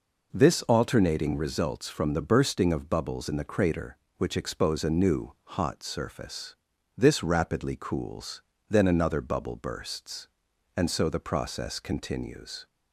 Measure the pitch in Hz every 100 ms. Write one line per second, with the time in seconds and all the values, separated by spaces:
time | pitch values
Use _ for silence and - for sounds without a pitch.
0 | _ _ _ 95 143 - - 113 120 123
1 | 87 78 76 71 78 69 80 58 - -
2 | 78 76 73 117 139 - 87 78 71 82
3 | 67 64 - 73 - - 90 78 60 -
4 | _ _ 90 92 - - 85 76 80 80
5 | 95 67 58 _ - - 78 - - -
6 | 65 - - - - - _ _ _ -
7 | 131 151 82 85 80 78 69 67 - 73
8 | 55 50 - - _ _ _ 104 95 87
9 | 82 76 65 64 60 58 64 55 - -
10 | - - - _ _ _ _ - 85 -
11 | 82 80 - 80 60 - 60 - - 71
12 | - 65 58 - - - - _ _